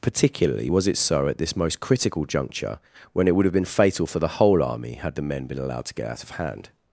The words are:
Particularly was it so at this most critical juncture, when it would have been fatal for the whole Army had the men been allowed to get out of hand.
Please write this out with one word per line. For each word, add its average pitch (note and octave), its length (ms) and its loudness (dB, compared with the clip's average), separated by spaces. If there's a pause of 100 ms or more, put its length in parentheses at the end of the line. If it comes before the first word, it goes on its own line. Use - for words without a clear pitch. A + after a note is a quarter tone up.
Particularly C#2 680 0
was F#2 180 2
it F#2+ 100 0
so C#2+ 300 0
at C#2 120 -2
this - 180 -4
most E2 240 -2
critical G2 440 0
juncture, B1+ 540 -6 (340)
when F#2 140 4
it F2+ 80 6
would F#2+ 100 6
have F2+ 80 4
been F#2 120 2
fatal F#2 420 2
for - 120 -6
the D#2+ 100 0
whole G2+ 340 4
Army A#1 300 -4
had C#2 220 -8
the D2+ 60 -4
men C#2+ 240 -4
been C2+ 140 -8
allowed B1+ 280 -6
to - 80 -14
get A1+ 120 -8
out A#1 160 -10
of - 80 -18
hand. B1+ 380 -8 (240)